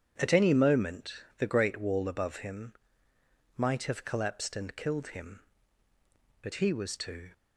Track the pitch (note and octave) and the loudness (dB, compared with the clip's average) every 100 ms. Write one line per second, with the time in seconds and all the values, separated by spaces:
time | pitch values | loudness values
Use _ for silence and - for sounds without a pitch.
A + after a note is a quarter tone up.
0 | _ - C#3 F3 G3+ C3+ C#3 C#3+ F2+ F2+ | _ -4 4 6 8 6 6 6 2 -6
1 | - - - _ A#2 A#2 A2 G#2 G#2 F#2+ | -14 -16 -20 _ 2 2 2 0 0 0
2 | F#2+ F2+ F2+ - G2+ G2 A2+ _ _ _ | 0 -4 -6 -6 -10 -10 -14 _ _ _
3 | _ _ _ _ _ - B2 C3+ - B2+ | _ _ _ _ _ -2 -2 0 -4 -6
4 | - A#2 G#2+ - - G#2 G2 - D3+ D3+ | -4 -4 -4 -4 -8 -8 -8 -6 -6 -6
5 | C#3+ F#2 E2+ F#2+ _ _ _ _ _ _ | -8 -12 -14 -18 _ _ _ _ _ _
6 | _ _ _ _ G#2+ - G3 C3+ F#2+ - | _ _ _ _ -10 0 0 0 -4 -6
7 | - E2+ F2+ _ _ | -10 -10 -16 _ _